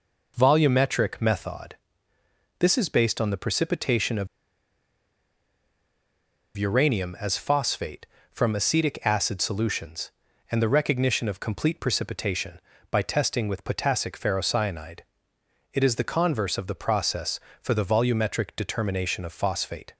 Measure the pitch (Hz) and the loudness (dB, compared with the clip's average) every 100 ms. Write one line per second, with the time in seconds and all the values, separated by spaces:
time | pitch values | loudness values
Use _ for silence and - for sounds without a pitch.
0 | _ _ _ - 131 156 151 127 131 - | _ _ _ 4 6 8 6 4 2 2
1 | 107 - 110 104 - - - - _ _ | 0 2 0 0 -4 -10 -14 -20 _ _
2 | _ _ _ _ _ _ 180 - 190 123 | _ _ _ _ _ _ 2 2 2 2
3 | 117 - 107 101 110 - 160 175 - 120 | 2 2 -2 0 -2 -2 0 0 0 0
4 | - 110 98 _ _ _ _ _ _ _ | 0 -2 -4 _ _ _ _ _ _ _
5 | _ _ _ _ _ _ _ _ _ _ | _ _ _ _ _ _ _ _ _ _
6 | _ _ _ _ _ 101 101 117 147 107 | _ _ _ _ _ -4 2 4 4 2
7 | 90 90 101 - - 143 127 - 82 - | -2 -4 -4 -4 0 0 0 -4 -6 -8
8 | - _ _ - 117 104 - 160 151 - | -20 _ _ 0 0 2 2 2 0 0
9 | - 107 - 98 - 101 113 - 80 80 | 0 0 0 -4 -4 0 0 -2 -8 -12
10 | - _ _ _ _ 117 110 143 147 127 | -14 _ _ _ _ 0 4 2 2 2
11 | 131 - 110 98 - 101 156 165 - - | 2 0 -2 -4 -4 0 -2 0 -2 -2
12 | 107 95 104 90 90 85 _ _ _ 107 | -4 -4 -2 -4 -6 -12 _ _ _ 0
13 | - - 135 - 107 95 - - 143 123 | 2 0 0 -2 -2 -2 -4 -2 0 0
14 | 95 - 107 95 - 117 107 80 80 82 | -4 -4 -2 0 0 0 -2 -4 -10 -16
15 | - _ _ _ _ _ _ 139 131 113 | -20 _ _ _ _ _ _ 2 2 2
16 | 120 165 175 120 98 - 95 98 - 104 | -2 0 0 0 -2 -4 -6 -4 0 0
17 | - 87 76 - - - - 107 95 110 | 0 -4 -6 -8 -14 -10 -2 0 2 2
18 | 123 113 107 - 104 - 104 - 104 95 | 2 2 0 -2 -4 -4 -6 -2 -2 0
19 | 92 - 85 - 98 90 - 85 - | -2 -4 -8 -2 -2 -2 -6 -8 -12